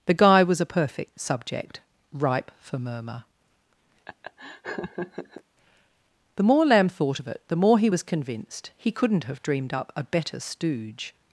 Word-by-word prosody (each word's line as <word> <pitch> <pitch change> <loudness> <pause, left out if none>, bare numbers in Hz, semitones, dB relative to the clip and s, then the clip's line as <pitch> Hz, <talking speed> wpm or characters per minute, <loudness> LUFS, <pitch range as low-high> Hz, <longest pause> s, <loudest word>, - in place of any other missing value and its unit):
The 180 - +4
guy 190 +1 +9
was 180 -1 +1
a 175 - +1
perfect 170 -6 -4
subject. - - -6 0.3
Ripe 140 -3 -1
for 140 - -9
murmur. 120 -1 -9 3.1
The 200 - 0
more 270 +9 +6
Lamb 210 -9 +7
thought 145 -3 -3
of 145 - -13
it, - - -9
the 170 - -1
more 210 +7 +6
he 225 +1 +3
was 180 -6 +1
convinced 135 -10 -7
he 230 - -2
couldn't 210 - 0
have 135 0 -10
dreamed 135 -3 -3
up 130 - -5
a 150 - -3
better 160 +4 -3
stooge. 115 -10 -6
160 Hz, 150 wpm, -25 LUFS, 130-190 Hz, 3.1 s, guy